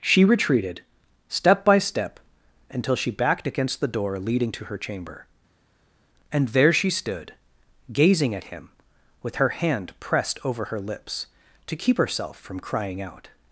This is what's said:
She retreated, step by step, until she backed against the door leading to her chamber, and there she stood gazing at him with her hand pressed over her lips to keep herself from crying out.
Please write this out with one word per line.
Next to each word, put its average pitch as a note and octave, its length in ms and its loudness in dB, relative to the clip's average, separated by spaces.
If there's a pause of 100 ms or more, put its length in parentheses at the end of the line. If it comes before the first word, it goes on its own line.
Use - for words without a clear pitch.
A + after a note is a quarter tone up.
She - 240 6
retreated, B2 560 2 (480)
step F#3+ 340 4
by G3+ 140 8
step, - 420 -4 (520)
until B2 240 0
she B2 160 -2
backed C3 340 -2
against C3 340 -4
the C3+ 80 0
door G2+ 320 -4
leading A#2 340 0
to - 120 -12
her G#2 120 -8
chamber, F2+ 500 -10 (1040)
and C#3+ 200 0
there C3+ 240 6
she - 160 0
stood - 440 -6 (600)
gazing D3+ 420 4
at F2+ 100 -10
him D#2+ 240 -14 (540)
with A#2 120 -6
her C3+ 120 2
hand B2 540 -2
pressed - 420 -2
over A#2 220 -4
her G#2+ 140 -6
lips - 480 -10 (400)
to D#3 80 -6
keep B3 220 2
herself - 400 -2
from F#2+ 220 -10
crying G2 400 -4
out. F#2 300 -10 (220)